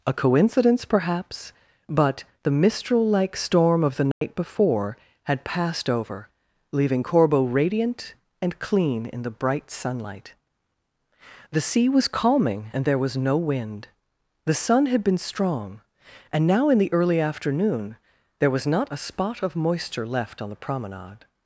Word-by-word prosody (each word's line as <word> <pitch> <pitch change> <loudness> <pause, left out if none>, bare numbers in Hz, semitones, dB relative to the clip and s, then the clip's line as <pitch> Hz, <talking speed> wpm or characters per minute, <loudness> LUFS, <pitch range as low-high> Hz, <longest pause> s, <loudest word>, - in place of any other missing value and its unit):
A 135 - +2
coincidence 230 - +4
perhaps, 180 -4 -2 0.3
but 150 -3 +1 0.2
The 150 - +1
mistral 220 - +3
like 195 -3 +1
storm 170 -2 +3
of 140 -2 0
the 145 - +1
night 140 +2 -3
before 125 - 0 0.3
had 140 -2 -2
passed 170 -3 -3
over, 115 -4 -4 0.4
leaving 140 -3 +1
Corbo 160 -3 +4
radiant 185 - -1 0.3
and 180 -1 -3
clean 145 - 0
in 120 0 -9
the 120 -2 -8
bright 135 +4 -2
sunlight. 110 -6 -8 1.2
The 155 - +1
sea 240 +9 +2
was 265 -1 +4
calming 210 - +1
and 135 +1 -2
there 140 -1 +2
was 135 0 -2
no 135 +2 +1
wind. 125 -10 -4 0.6
The 160 - +2
sun 245 - +3
had 250 -4 +1
been 190 -3 +2
strong, 135 - -4 0.5
and 155 +1 +2
now 230 +12 +4
in 260 -6 +6
the 195 - +1
early 170 0 +3
afternoon 150 - -2 0.4
there 145 - +4
was 135 0 -2
not 155 +4 +1
a 145 - -6
spot 195 - -5
of 185 -2 -3
moisture 160 -8 -2
left 120 -3 -5
on 105 - -8
the 105 - -14
promenade. 100 -6 -9
150 Hz, 155 wpm, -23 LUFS, 130-190 Hz, 1.2 s, in